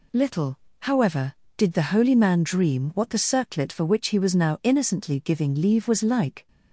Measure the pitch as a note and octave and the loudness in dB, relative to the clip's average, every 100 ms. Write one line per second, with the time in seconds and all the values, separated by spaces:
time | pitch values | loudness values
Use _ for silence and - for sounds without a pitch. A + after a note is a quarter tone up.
0 | _ A#3+ C4+ F3+ C#3 C3+ - _ - C4+ | _ -2 -2 -2 -4 -6 -18 _ -2 2
1 | G#3+ C#3+ C3+ - - - G3 F3 D3 G#3 | 2 0 -6 -8 -20 -2 0 0 0 2
2 | B3 B3 G3+ F3 D#3+ F#3 F3 C3 C#3+ G3 | 4 4 4 2 0 0 2 0 -2 -4
3 | A3+ A3+ - C4 - D#3+ C3+ - D#3+ A3 | -4 -4 -2 -2 -2 -4 -6 -4 -2 0
4 | - G#3 F#3+ F3+ D#3+ D#3 A#3+ C#4 B3+ F3 | 0 0 2 2 2 0 0 0 0 -4
5 | - C#3 - D#3 D3 C#3 F#3 A3+ A3 A3+ | -4 -4 -2 -2 0 0 2 0 0 -2
6 | A3 B3 C#3 - _ _ _ | 0 0 -2 -6 _ _ _